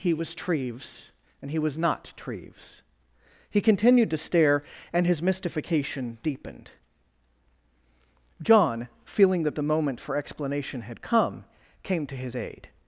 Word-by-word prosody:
He 175 -2 +2
was 165 0 -4
Treves, 135 -8 -5 0.3
and 140 - -8
he 160 - -1
was 155 -1 -1
not 165 -1 -1
Treves. - - -11 0.7
He 205 - +3
continued 225 +3 +6
to 155 - -1
stare 150 -3 +3 0.3
and 175 +1 +2
his 175 -3 +2
mystification 155 -9 -2
deepened. 145 -4 -6 1.7
John, 150 - +5 0.2
feeling 185 -4 +4
that 150 - 0
the 150 - -4
moment 150 -3 0
for - - -4
explanation 140 -3 -4
had 115 +1 -12
come, 230 -1 +1 0.4
came 170 -7 -2
to 135 - -9
his 130 -1 -7
aid. 125 - -8
155 Hz, 135 wpm, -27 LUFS, 140-180 Hz, 1.7 s, continued